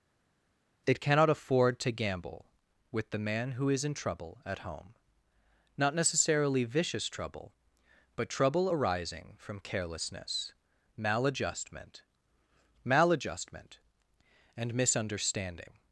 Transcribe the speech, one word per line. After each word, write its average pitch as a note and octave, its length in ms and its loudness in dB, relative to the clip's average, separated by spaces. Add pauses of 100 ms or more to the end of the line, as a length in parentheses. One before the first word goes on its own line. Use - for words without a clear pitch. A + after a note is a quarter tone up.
(880)
It C3 140 4
cannot D3+ 300 6
afford B2+ 480 4
to B2+ 120 0
gamble F#2+ 540 -4 (460)
with A2 200 -2
the G#2+ 80 -4
man A2 340 -2
who C#3 160 0
is C#3 160 2
in D3 100 -2
trouble E2 500 -6
at G2 140 -6
home F2+ 360 -12 (800)
not C#3 160 2
necessarily D3+ 720 2
vicious A#2+ 460 -2
trouble, - 420 -10 (640)
but A#2 140 -4
trouble E3 420 2
arising F2+ 680 -2
from G2+ 200 -10
carelessness, - 960 -6 (440)
maladjustment G#2+ 1040 -2 (840)
maladjustment, C#3 920 2 (760)
and A#2 200 -4
misunderstanding. G#2 1000 -2 (180)